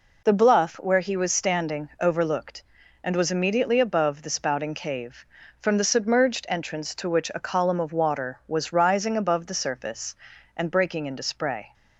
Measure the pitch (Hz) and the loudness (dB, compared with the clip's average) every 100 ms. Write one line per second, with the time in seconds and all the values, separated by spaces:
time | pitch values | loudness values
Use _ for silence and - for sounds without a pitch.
0 | _ _ - 202 233 214 165 - 190 185 | _ _ 2 6 6 6 4 -4 0 2
1 | 180 190 180 - 196 175 160 151 151 - | 2 -2 0 0 0 0 0 -4 -8 0
2 | 175 165 160 143 - - _ - - _ | 0 2 0 -2 -4 -20 _ -20 -20 _
3 | - 180 170 180 185 226 247 240 240 170 | -2 0 0 0 0 0 2 2 2 2
4 | 151 147 151 - 156 143 151 156 160 131 | 0 -2 -8 -4 -2 -2 -4 -6 -6 -6
5 | 120 - - - - _ 214 208 202 240 | -8 -16 -20 -20 -20 _ 0 2 2 0
6 | 208 240 254 240 - 175 - 156 151 - | 2 2 2 0 -6 -6 -4 -8 -8 -6
7 | 180 165 - - - 185 180 180 156 160 | 0 0 -2 -8 -2 0 2 0 -2 0
8 | 160 143 127 127 - 156 151 170 175 202 | 0 0 -6 -10 -4 -4 0 2 4 2
9 | 214 220 190 170 170 185 139 127 - 117 | 0 -2 0 0 -2 -6 -4 -6 -8 -8
10 | - - - - _ - 170 185 185 165 | -12 -14 -20 -20 _ -6 0 0 0 -2
11 | 143 131 - - 151 113 - _ _ | -6 -6 -8 -4 -4 -4 -10 _ _